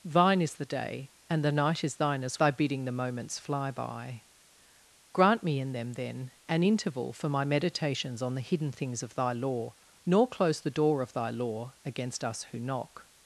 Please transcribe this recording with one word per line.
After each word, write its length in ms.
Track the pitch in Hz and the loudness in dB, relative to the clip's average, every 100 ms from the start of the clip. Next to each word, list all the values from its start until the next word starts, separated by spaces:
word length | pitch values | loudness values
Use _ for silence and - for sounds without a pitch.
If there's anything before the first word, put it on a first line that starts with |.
"Thine 380 | 180 160 180 190 | 4 6 6 6
is 140 | 160 | 0
the 100 | - | -4
day 460 | 143 131 117 127 135 _ - | -6 -4 -4 -8 -12 _ -2
and 140 | 160 | 2
the 60 | 147 | 4
night 320 | 147 147 165 | 4 2 2
is 140 | 151 - | -2 0
thine 260 | 147 139 | 0 0
as 180 | 127 - | -4 4
thy 120 | 151 | 4
bidding 340 | 131 147 135 | 4 0 0
the 60 | 127 | -4
moments 480 | 123 127 123 107 - | -4 -4 -6 -8 -10
fly 320 | - 143 139 | -4 -4 -4
by. 520 | 123 120 117 127 117 _ _ _ _ _ _ _ _ _ | -6 -8 -8 -10 -14 _ _ _ _ _ _ _ _ _
Grant 300 | - 190 226 | 4 6 6
me 160 | 180 139 | 2 -2
in 140 | 135 | -2
them, 220 | 127 120 | -4 -6
then, 360 | 123 123 123 131 - - | -6 -8 -8 -10 -12 -2
an 140 | 160 | 2
interval 500 | 180 220 175 127 127 | 4 4 0 -4 -6
for 160 | - 156 | -4 -2
my 160 | 139 | 0
meditations 760 | 139 143 170 - 151 131 131 117 | 2 2 0 -2 -2 -2 -6 -4
on 140 | 127 | -4
the 60 | 131 | -4
hidden 300 | 123 175 147 | -2 -2 -2
things 320 | - 135 120 | -4 -6 -6
of 120 | 120 | -6
thy 180 | - 127 | -2 -2
law, 420 | 120 135 123 117 - _ _ | 0 -2 -2 -6 -12 _ _
nor 220 | - 190 247 | 2 4 4
close 340 | - 175 156 | 2 2 2
the 100 | 151 | -2
door 300 | 139 151 147 | 2 2 2
of 100 | 127 | -2
thy 180 | 127 113 | -4 -4
law 420 | 117 123 110 123 - | -4 -4 -4 -10 -12
against 380 | 139 127 123 - | -10 -6 -6 -4
us 220 | 120 110 | -6 -6
who 140 | - 117 | -10 -8
knock. 480 | 123 131 - - - _ | -6 -6 -8 -14 -20 _